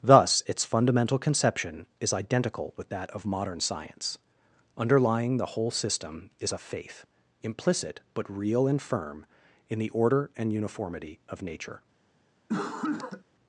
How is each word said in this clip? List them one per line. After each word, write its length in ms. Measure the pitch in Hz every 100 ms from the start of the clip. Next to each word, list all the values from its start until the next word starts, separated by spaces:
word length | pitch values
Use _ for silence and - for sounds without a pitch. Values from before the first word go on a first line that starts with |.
Thus 380 | 117 131 87 - -
its 180 | -
fundamental 540 | - 113 123 123 117 135
conception 680 | 151 147 123 - 90 80 - _
is 140 | 110
identical 580 | 98 98 123 120 - 76 -
with 120 | 90
that 200 | 98 92
of 160 | 101 104
modern 340 | 95 95 85
science; 600 | - 85 80 - - - _ _ _ _ _ -
underlying 640 | 113 139 123 113 120 127
the 160 | 92
whole 180 | - 113
system 580 | - 107 - 78 80 95 _
is 140 | 104
a 60 | -
faith, 460 | - 92 - - - _ _ _
implicit 580 | 113 110 - 175 78 - _
but 160 | - 104
real 380 | 101 104 117 135
and 120 | 143
firm, 460 | - 113 76 76 - _ _ _ _
in 120 | 110
the 100 | 110
order 400 | 113 117 135 143 -
and 160 | 110
uniformity 680 | 107 104 - 95 85 78 82 -
of 140 | 90
nature. 400 | 87 76 - - _ _ _ _ _ _ _ - - - 311 - 508 196 _ _